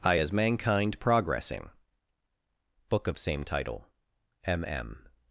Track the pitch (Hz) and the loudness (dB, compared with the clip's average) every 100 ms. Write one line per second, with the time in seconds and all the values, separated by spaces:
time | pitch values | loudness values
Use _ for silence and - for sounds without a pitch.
0 | 92 87 78 101 110 117 117 101 104 104 | 4 4 2 2 2 0 2 2 0 -2
1 | 120 117 85 64 - - - - _ _ | 2 2 2 -2 -2 -6 -10 -20 _ _
2 | _ _ _ _ _ _ _ _ _ - | _ _ _ _ _ _ _ _ _ 0
3 | - 78 - 73 71 71 60 57 - _ | 0 -2 -2 -2 -2 -4 -4 -8 -12 _
4 | _ _ _ _ - 87 82 71 57 52 | _ _ _ _ -2 -2 -2 -6 -6 -14
5 | - _ _ | -20 _ _